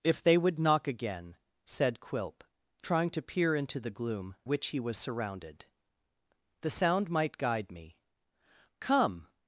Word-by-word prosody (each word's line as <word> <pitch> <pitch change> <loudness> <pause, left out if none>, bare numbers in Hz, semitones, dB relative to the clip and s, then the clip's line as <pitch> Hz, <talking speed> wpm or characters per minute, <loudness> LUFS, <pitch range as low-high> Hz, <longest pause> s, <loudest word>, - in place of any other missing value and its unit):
'If 165 0 +2
they 170 0 +8
would 175 -1 +3
knock 155 -1 +4
again,' 100 -9 -5 0.3
said - - 0
Quilp, - - -6 0.4
trying 170 0 +1
to 165 -2 -3
peer 165 -2 +1
into 140 -1 -3
the 120 -2 -6
gloom 100 -3 -6
which 145 +3 -1
he 145 - -3
was 120 -2 -3
surrounded, 95 - -7 0.9
'the 160 - -1
sound 180 +4 +2
might 155 -2 0
guide 115 -7 -1
me! 85 -1 -17 0.8
Come! 85 -2 +2
135 Hz, 145 wpm, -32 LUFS, 100-160 Hz, 0.9 s, they